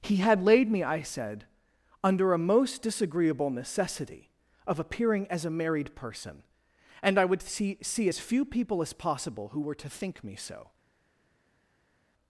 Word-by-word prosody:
He 205 -2 +1
had 210 +1 +5
laid 225 +5 +7
me, 200 -6 +1
I 155 -1 -2
said, 105 -6 -8 0.6
under 190 -1 +4
a 170 - +2
most 245 +9 +3
disagreeable 170 - 0
necessity 125 0 -5 0.3
of - - -2
appearing 210 +3 0
as 175 -2 -4
a 170 - -3
married 160 -3 -2
person, 115 -5 -12 0.6
and 195 0 +5
I 185 - +6
would 190 0 0
see 195 0 -4
see 225 -6 0
as 175 - +1
few 255 +4 0
people 230 -9 -2
as 160 - -5
possible 110 -7 -5
who 150 +6 -6
were 150 0 -5
to 150 -1 -13
think 185 -1 -9
me 100 -2 -13
so. - - -13
185 Hz, 160 wpm, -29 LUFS, 150-210 Hz, 0.6 s, laid